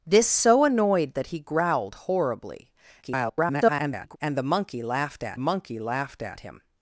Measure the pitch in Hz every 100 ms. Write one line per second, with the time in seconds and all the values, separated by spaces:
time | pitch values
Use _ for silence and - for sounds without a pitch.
0 | - 202 226 - 233 247 294 240 208 190
1 | 147 135 131 165 147 151 170 143 101 -
2 | - 185 139 110 104 - - _ - -
3 | - 127 117 - 170 139 233 143 147 107
4 | - - 147 139 131 185 190 123 117 131
5 | 143 - 110 101 135 113 - 113 110 127
6 | 139 - 107 - 101 - _ _